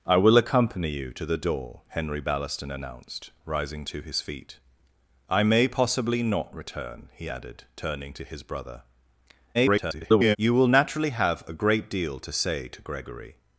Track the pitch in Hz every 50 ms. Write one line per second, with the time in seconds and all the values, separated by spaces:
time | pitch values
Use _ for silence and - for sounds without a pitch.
0 | _ - 92 92 95 110 113 120 117 - - 127 120 110 - 92 85 78 73 71
1 | 67 64 64 - 80 76 82 78 80 85 78 69 64 60 - - _ _ - 82
2 | 78 76 73 73 71 76 73 71 71 71 - - 71 69 69 67 67 64 62 60
3 | - - - - - - _ _ _ 80 78 76 73 71 76 76 73 - - 76
4 | 69 76 73 - - - 76 65 - - - - _ _ _ _ _ _ _ _
5 | _ _ _ _ _ - 92 101 107 107 110 113 123 127 - - 127 120 - 131
6 | 113 117 120 120 117 113 104 87 - - - 80 78 - - - 65 60 58 57
7 | - - _ - 82 76 64 62 - 62 58 - - _ _ - - 80 76 69
8 | 69 69 67 - - - 78 71 65 - 76 69 62 62 60 58 _ _ _ _
9 | _ _ _ _ _ _ - _ _ _ _ 117 127 101 101 104 - 82 - 82
10 | 85 - 110 104 117 110 104 104 107 117 120 127 131 123 127 135 147 - - 151
11 | 156 151 123 117 101 87 85 82 - - 82 78 104 107 110 110 - - - 95
12 | 85 76 67 65 - - 73 - - 92 82 71 64 60 - - - - 73 67
13 | 62 62 60 58 57 57 - _ _ _ _